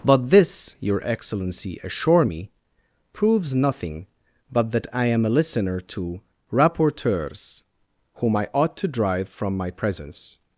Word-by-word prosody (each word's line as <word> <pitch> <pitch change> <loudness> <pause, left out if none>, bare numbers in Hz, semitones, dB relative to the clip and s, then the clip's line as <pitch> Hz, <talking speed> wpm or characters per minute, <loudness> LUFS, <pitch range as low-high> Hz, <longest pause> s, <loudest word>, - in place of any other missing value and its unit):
But 135 -2 +5
this, 195 -3 +6
your 100 0 -1
excellency 100 -5 -3
assure 165 0 +4
me, 85 - -4 0.6
proves 210 -9 +2
nothing 130 - -1 0.4
but 115 -2 +1
that 115 -1 -1
I 125 -1 +1
am 115 -1 +2
a - - 0
listener 115 - +1
to 90 0 -8 0.3
"rapporteurs," 155 +3 +1 0.5
whom 115 -3 +1
I 105 0 0
ought 150 +4 +1
to 195 - -1
drive 95 - -1
from 95 -2 -4
my 90 -1 -4
presence. 90 -6 -4
115 Hz, 135 wpm, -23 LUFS, 95-140 Hz, 0.6 s, this